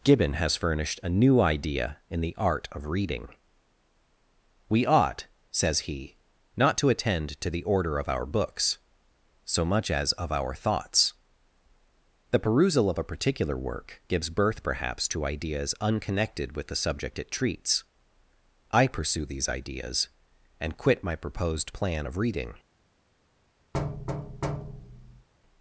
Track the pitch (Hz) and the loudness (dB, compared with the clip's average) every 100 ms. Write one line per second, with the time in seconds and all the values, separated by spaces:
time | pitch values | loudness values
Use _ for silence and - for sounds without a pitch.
0 | - 135 76 78 80 - 85 78 76 - | 8 6 6 2 0 2 0 0 -2 -4
1 | 87 92 127 127 85 76 76 69 58 71 | 0 6 8 8 6 2 0 -2 -4 -6
2 | _ 87 82 - 98 76 - 76 73 90 | _ -2 -2 0 0 0 -4 -8 -4 -2
3 | 92 62 53 - _ _ _ _ _ _ | -2 -4 -8 -18 _ _ _ _ _ _
4 | _ _ _ _ _ _ _ 110 127 151 | _ _ _ _ _ _ _ 2 6 4
5 | 73 - - _ _ - 82 76 - 69 | 4 -2 -16 _ _ 0 0 0 -4 -8
6 | 67 _ _ _ _ - 139 - 139 113 | -10 _ _ _ _ 2 2 4 2 2
7 | 117 87 76 71 90 85 101 98 82 73 | 2 0 -2 -4 -4 -4 0 2 2 -2
8 | 71 64 65 104 - - - - _ _ | -2 -4 -2 -2 -2 -2 -4 -4 _ _
9 | _ _ _ _ - - 82 104 110 73 | _ _ _ _ -4 0 2 2 0 -2
10 | 71 - 85 73 65 67 107 104 - - | -2 -4 -2 -2 -2 -2 -2 -2 0 0
11 | - - _ _ _ _ _ _ _ _ | 0 -4 _ _ _ _ _ _ _ _
12 | _ _ _ 120 110 117 190 147 101 85 | _ _ _ 0 4 4 4 4 2 0
13 | 80 - - 131 78 65 65 - - - | -4 -2 -2 0 -2 -2 -4 -6 -12 -20
14 | _ 87 85 85 104 - 73 67 64 - | _ -2 0 2 2 2 -4 -2 -4 -4
15 | - 78 71 73 80 73 73 - 107 110 | -4 -2 -2 -2 -4 -4 -4 -2 0 0
16 | - 98 110 - 67 76 - - 85 71 | 0 -2 -2 -2 -6 -6 -6 -4 -2 -2
17 | 65 - - - 127 - - - - _ | -6 -8 -8 -2 -2 -2 -2 -2 -4 _
18 | _ _ _ _ _ _ _ 113 135 - | _ _ _ _ _ _ _ 4 4 0
19 | 76 - 71 67 - 64 67 65 62 65 | -4 -4 -4 -4 -4 -4 -6 -8 -6 -4
20 | - _ _ _ _ _ 82 - 131 123 | -4 _ _ _ _ _ -6 0 2 2
21 | 90 82 76 - 85 80 - - 98 80 | 0 -4 -6 -2 -2 -2 -6 -4 -2 -2
22 | 69 80 117 82 60 - _ _ _ _ | -4 -2 -2 -2 -8 -12 _ _ _ _
23 | _ _ _ _ _ _ _ - - - | _ _ _ _ _ _ _ -6 -6 -6
24 | - 147 - - - - - - - - | -8 -8 -8 -6 -6 -6 -8 -14 -18 -20
25 | - - _ _ _ _ | -20 -20 _ _ _ _